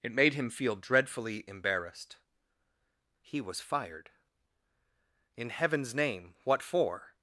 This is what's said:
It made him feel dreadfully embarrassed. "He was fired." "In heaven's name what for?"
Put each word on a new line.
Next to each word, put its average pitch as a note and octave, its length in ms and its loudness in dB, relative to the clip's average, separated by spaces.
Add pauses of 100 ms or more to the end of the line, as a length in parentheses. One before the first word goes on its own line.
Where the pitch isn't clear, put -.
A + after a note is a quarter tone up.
It A#2+ 80 -4
made C#3 220 6
him C3+ 160 -2
feel A#2 260 0
dreadfully A2+ 720 2
embarrassed. F#2+ 680 -4 (1040)
"He - 180 -6
was F#2 220 -6
fired." F2 480 -6 (1300)
"In A#2 140 -6
heaven's D3 420 0
name G#2+ 400 -2 (100)
what C3+ 200 2
for?" A2+ 600 0